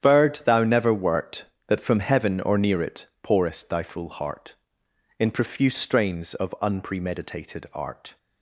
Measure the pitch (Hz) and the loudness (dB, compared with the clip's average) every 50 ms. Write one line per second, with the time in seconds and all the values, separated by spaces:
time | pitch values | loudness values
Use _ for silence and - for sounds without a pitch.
0 | - 139 143 147 151 147 147 - - - 117 113 113 113 120 120 117 117 110 101 | 6 6 6 6 6 4 0 -2 2 2 4 4 4 4 2 2 4 2 0 2
1 | 92 87 82 80 - - - - - _ _ _ _ - 107 - - - 120 104 | 0 0 0 0 -2 -6 -12 -12 -12 _ _ _ _ -2 -2 0 2 0 0 0
2 | 98 - 135 131 110 104 95 95 - - 104 101 101 104 98 87 82 - - - | 2 2 0 2 2 0 -2 -2 0 0 0 2 2 2 0 0 -2 -4 -6 -12
3 | - _ _ _ - - 107 95 90 82 82 - - _ 87 85 82 - - 85 | -16 _ _ _ -2 0 2 2 2 0 -2 -6 -6 _ -4 -4 -4 -6 -8 -10
4 | 85 80 - - 73 73 - - _ - - _ _ _ _ _ _ _ _ _ | -10 -10 -8 -8 -8 -8 -8 -10 _ -20 -20 _ _ _ _ _ _ _ _ _
5 | _ _ _ _ 113 110 - - 120 - - - 139 131 - - - - - 120 | _ _ _ _ -2 -2 0 -2 -4 -4 0 0 0 0 2 0 0 2 2 2
6 | 107 98 87 85 82 - - - 98 90 - - - 104 101 95 - - 98 95 | 2 0 -4 -4 -6 -6 -4 -4 -6 -6 -4 -2 -2 -2 -2 -2 -4 -6 -6 -4
7 | 90 90 87 85 78 - - 85 78 - - 82 - - - - 73 69 - _ | -4 -4 -6 -6 -8 -10 -10 -12 -12 -10 -14 -14 -14 -12 -10 -10 -10 -10 -10 _
8 | - - - _ _ _ _ _ | -18 -20 -20 _ _ _ _ _